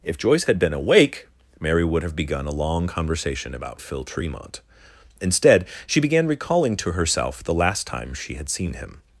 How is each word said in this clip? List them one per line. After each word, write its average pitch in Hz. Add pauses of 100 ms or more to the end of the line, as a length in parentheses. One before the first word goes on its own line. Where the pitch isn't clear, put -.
If -
Joyce 151
had 110
been 85
awake, 135 (320)
Mary 82
would 82
have 82
begun 73
a 73
long 78
conversation 78
about 62
Phil 69
Tremont. - (600)
Instead, 92 (200)
she -
began 156
recalling 151
to 87
herself 78
the 87
last 87
time 62
she -
had 76
seen 90
him. - (180)